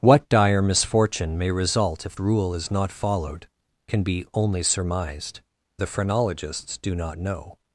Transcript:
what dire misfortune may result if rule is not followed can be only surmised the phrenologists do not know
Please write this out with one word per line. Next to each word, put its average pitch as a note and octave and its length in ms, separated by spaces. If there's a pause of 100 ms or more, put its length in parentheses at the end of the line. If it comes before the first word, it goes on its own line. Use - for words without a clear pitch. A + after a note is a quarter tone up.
what B2+ 260
dire G2+ 340
misfortune G2 720
may F2+ 140
result F#2 560
if - 120
rule G2 340
is E2+ 180
not G2 200
followed E2+ 560 (420)
can G#2 140
be F2+ 320
only G2+ 280
surmised F2 760 (360)
the G2 100
phrenologists G2 920
do G2 180
not E2 220
know F2+ 400 (180)